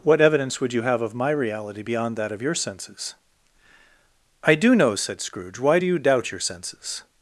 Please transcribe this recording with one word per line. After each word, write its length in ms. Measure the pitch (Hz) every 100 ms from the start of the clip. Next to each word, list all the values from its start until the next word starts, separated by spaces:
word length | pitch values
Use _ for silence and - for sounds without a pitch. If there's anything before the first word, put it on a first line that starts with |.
"What 180 | 156 156
evidence 380 | 156 151 135 -
would 140 | 131
you 80 | 120
have 200 | 123 120
of 120 | 113
my 160 | 120 135
reality 520 | 151 117 107 104 104
beyond 340 | 104 117 117 110
that 160 | 107
of 100 | 104
your 120 | 127
senses?" 640 | - - 92 - 101 - - _ _ _ _ _ _ _ _ _ _ _ _
"I 140 | 160 156
do 180 | 226
know," 220 | 240 135 98
said 240 | - 98
Scrooge. 400 | - 107 90 104
"Why 200 | 139 175
do 80 |
you 120 | 180 170
doubt 340 | 135 131 -
your 80 | 92
senses?" 640 | - 90 - - - - _ _